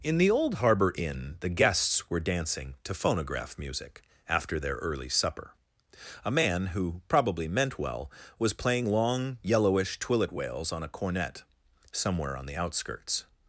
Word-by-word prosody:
In 155 +2 +1
the 185 +3 +7
Old 310 +5 +2
Harbor 110 -6 +5
Inn 70 -2 -5
the 90 - -2
guests 90 - +4
were 85 - 0
dancing 80 -6 -2
to - - -5
phonograph - - -2
music, 70 -3 -8 0.3
after - - 0
their - - -3
early 70 -6 -5
supper. - - +1 0.7
A - - 0
man 90 +2 +3
who 90 -1 -4
probably 85 -5 +3
meant 130 +10 +1
well 65 0 -5 0.3
was 115 -2 +2
playing 125 -1 +1
long, 120 +4 +1
yellowish, 95 -3 +3
twilit - - +1
wails 80 +2 -4
on 80 -2 -5
a - - -6
cornet, 90 -3 -4 0.5
somewhere 75 -7 -1
on 65 - -11
the 70 - -9
outskirts. 85 -1 -2
90 Hz, 155 wpm, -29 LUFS, 80-110 Hz, 0.7 s, the